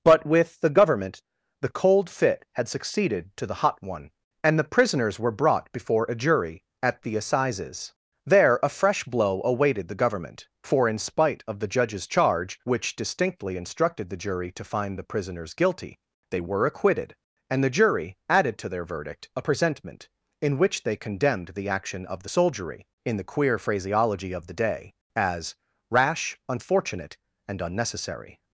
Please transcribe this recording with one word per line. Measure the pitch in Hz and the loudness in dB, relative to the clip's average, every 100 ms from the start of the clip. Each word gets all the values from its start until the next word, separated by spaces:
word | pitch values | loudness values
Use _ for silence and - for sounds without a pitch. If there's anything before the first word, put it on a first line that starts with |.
But | 165 160 | 8 6
with | 147 165 165 _ | 6 4 4 _
the | 160 | 2
Government | 143 190 113 95 - _ _ _ _ | 6 6 4 -2 -8 _ _ _ _
the | 131 | -6
cold | - 190 196 180 | 2 4 4 2
fit | - 160 - _ | 2 2 2 _
had | - 120 | -6 -4
succeeded | - - - 185 98 90 - | -6 -4 -2 -2 -2 -6 -10
to | |
the | 107 95 | -8 0
hot | 147 - | 0 0
one; | 98 82 71 _ _ _ | -10 -12 -12 _ _ _
and | 156 156 | 2 2
the | 147 | 2
prisoners | - 254 147 110 95 | 2 4 2 -2 0
were | 117 | -4
brought | 104 151 104 - | 2 2 2 -2
before | 120 - 110 113 | -12 0 0 0
a | |
jury | 117 139 147 82 85 _ _ | -2 0 0 0 -10 _ _
at | 123 - | -4 -2
the | 120 | -6
assizes. | 107 - 139 131 98 69 - - _ _ _ | -6 -2 0 0 -4 -10 -12 -16 _ _ _
There | - 196 151 120 | 4 6 6 4
a | 143 | 0
fresh | - 196 202 | 2 2 2
blow | - 120 104 95 | -2 0 2 2
awaited | 120 120 143 110 85 | 0 2 2 2 -6
the | 101 | 0
Government; | 120 101 71 - - _ | 0 0 -8 -14 -20 _
for | - 135 117 | 0 2 2
in | 110 | 0
spite | - - 160 107 | -4 0 0 0
of | - 101 | -8 -6
the | 104 | -2
judge's | 127 120 101 - | 0 0 -2 -2
charge, | 180 147 85 90 - | 2 2 2 -4 -8
which | - 120 - | -4 -2 -2
distinctly | - 110 - 180 180 98 | -6 -8 -2 -4 -2 -6
instructed | 92 87 - 165 170 92 | -6 -8 0 0 0 -10
the | 95 | -8
jury | 101 90 90 | -6 -6 -6
to | - | -10
find | 101 107 101 92 | -6 -4 -4 -8
the | |
prisoners | 90 110 92 87 82 | -6 -6 -6 -10 -12
guilty, | - 180 180 85 - _ _ _ | 0 0 0 -12 -16 _ _ _
they | 92 | -6
were | 87 98 131 | -2 0 0
acquitted, | - 202 160 - - _ _ _ | 2 2 2 -4 -16 _ _ _
and | 135 | 0
the | 135 131 | 0 2
jury | 220 110 82 - - | 2 2 -6 -12 2
added | 180 143 104 | 2 2 -4
to | 101 | -8
their | 90 82 | -6 -6
verdict | 80 73 71 - - | -8 -8 -14 -10 -6
a | |
presentment, | - 139 165 143 82 - - _ _ _ | -2 0 0 -2 -12 -16 -20 _ _ _
in | 147 135 | -2 2
which | 190 - | 0 0
they | 120 107 | -4 -4
condemned | 113 98 139 107 85 92 | -6 0 0 0 -6 -8
the | 98 | -4
action | 95 - 95 85 | -4 -6 -12 -10
of | 95 | -12
the | - | -4
soldiery, | - 175 123 82 55 _ _ | 0 0 -2 -10 -10 _ _
in | - | -4
the | 107 92 | -4 -4
queer | - 143 110 | -2 0 0
phraseology | - 101 92 104 117 98 92 | -2 -2 0 2 2 -2 -6
of | 90 85 | -8 -10
the | 90 | -4
day, | 113 76 - _ _ | -2 -2 -10 _ _
as | 113 95 87 85 - _ _ _ | -2 -2 -2 -10 -16 _ _ _
'rash, | 120 135 165 - - - | 2 2 0 -8 -10 -8
unfortunate, | 123 - 190 185 95 73 - _ _ - | -8 0 -2 0 -10 -12 -18 _ _ -12
and | 98 | -8
unnecessary.' | 85 95 117 - - 65 52 - _ | -6 -4 -4 -6 -10 -10 -14 -20 _